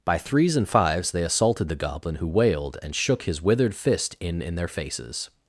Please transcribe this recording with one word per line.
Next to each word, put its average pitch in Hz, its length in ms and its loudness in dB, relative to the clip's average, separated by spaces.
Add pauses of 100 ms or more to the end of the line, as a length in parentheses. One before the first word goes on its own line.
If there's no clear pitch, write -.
By 85 140 2
threes 156 380 2
and 117 120 2
fives 87 440 2
they 87 100 0
assaulted 110 480 2
the 82 60 -2
goblin 76 400 -4
who 85 120 -4
wailed 80 540 2
and 73 140 -10
shook - 280 0
his 78 180 -4
withered 110 340 2
fist - 460 0
in 85 220 -4
in 85 140 -4
their 87 140 -2
faces. - 600 -8 (200)